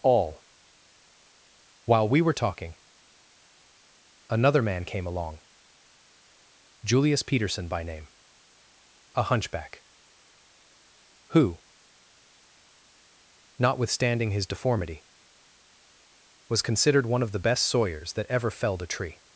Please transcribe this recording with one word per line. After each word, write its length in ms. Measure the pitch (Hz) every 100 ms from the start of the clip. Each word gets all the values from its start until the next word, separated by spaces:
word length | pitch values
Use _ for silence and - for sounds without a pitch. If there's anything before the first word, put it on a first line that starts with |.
all 400 | 135 120 82 76 _ _ _ _ _ _ _ _ _ _ _ _ _ _
While 220 | - 113 107
we 140 | 143
were 120 | 165
talking, 420 | - 110 - 85 - _ _ _ _ _ _ _ _ _ _ _ _ _ _ -
another 320 | 113 131 143
man 240 | 110 90
came 200 | 87 101
along, 360 | 90 87 82 78 _ _ _ _ _ _ _ _ _ _ _ _ _ _
Julius 380 | 104 123 147 143
Peterson 460 | - 131 101 - 87
by 160 | 87
name, 240 | 82 80 76 _ _ _ _ _ _ _ _ _ _
a 100 | -
hunchback, 600 | 120 120 - 82 76 - _ _ _ _ _ _ _ _ _ _ _ _ _ _ _
who, 300 | 165 110 85 _ _ _ _ _ _ _ _ _ _ _ _ _ _ _ _ _ _ _ -
notwithstanding 720 | 123 127 120 - 123 120 110
his 160 | 101 92
deformity, 600 | - 127 113 82 78 - _ _ _ _ _ _ _ _ _ _ _ _ _ _
was 140 | 113
considered 440 | - 110 147 139 117
one 160 | 123
of 100 | 117
the 80 | 98
best 260 | 107 123 -
sawyers 460 | 127 104 78 80
that 140 | - -
ever 220 | 127 113
felled 320 | - 113 90
a 40 | 87
tree. 360 | - 87 - _